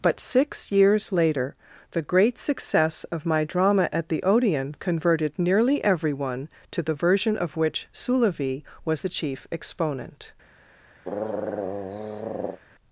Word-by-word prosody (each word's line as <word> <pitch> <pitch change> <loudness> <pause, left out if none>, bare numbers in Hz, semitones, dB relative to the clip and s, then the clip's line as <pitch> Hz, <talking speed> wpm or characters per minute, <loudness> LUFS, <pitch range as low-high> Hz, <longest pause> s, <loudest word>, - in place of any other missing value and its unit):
But - - +2
six 265 -2 0
years 200 +2 +5
later 155 -7 +1 0.4
the 170 - -1
great 190 +9 +3
success 160 - +1
of 165 -3 -6
my 155 -2 +2
drama 185 +4 +3
at 165 0 -2
the 160 - -1
Odeon 185 - +2
converted 165 -3 +1
nearly 215 +11 +3
everyone 145 -8 0 0.2
to - - -1
the 160 0 -1
version 195 +8 +2
of 175 -6 -4
which 160 -1 0
Soulavie 165 - 0 0.2
was 160 -2 0
the 185 - -3
chief 145 -6 -4
exponent. 155 -5 -5
165 Hz, 120 wpm, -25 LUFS, 155-195 Hz, 0.4 s, years